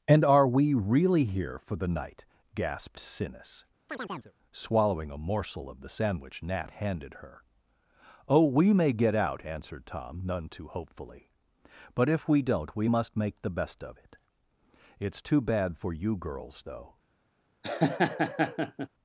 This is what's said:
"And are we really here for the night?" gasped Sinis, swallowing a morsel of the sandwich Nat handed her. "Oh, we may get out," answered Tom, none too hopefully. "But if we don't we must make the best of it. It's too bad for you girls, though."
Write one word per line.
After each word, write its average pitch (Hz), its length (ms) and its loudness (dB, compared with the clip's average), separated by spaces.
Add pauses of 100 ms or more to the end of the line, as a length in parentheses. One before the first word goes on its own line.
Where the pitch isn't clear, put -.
"And 151 180 8
are 139 220 8
we 143 260 4
really 139 520 4
here 87 340 -4
for - 160 -6
the 90 120 -2
night?" 78 380 -4 (300)
gasped 78 420 -4
Sinis, - 640 -10 (880)
swallowing 95 640 0
a 76 60 -10
morsel 80 520 -4
of 65 80 -16
the 65 100 -14
sandwich 85 540 -6
Nat 85 300 -6
handed 85 420 -6
her. - 300 -20 (800)
"Oh, 156 180 6
we 151 280 4
may 165 200 4
get 110 220 2
out," 80 300 -2
answered 78 420 -10
Tom, 76 380 -10
none 90 240 -4
too 78 180 -14
hopefully. 67 640 -12 (640)
"But 127 140 2
if 156 180 0
we 143 160 6
don't 101 320 -2
we 110 140 0
must 117 280 2
make 104 280 -2
the 107 80 -4
best 82 340 -6
of 64 160 -14
it. - 200 -20 (840)
It's 98 240 -6
too 147 180 4
bad 101 380 0
for 87 160 -4
you 104 200 -2
girls, 69 460 -10
though." 64 320 -14 (2000)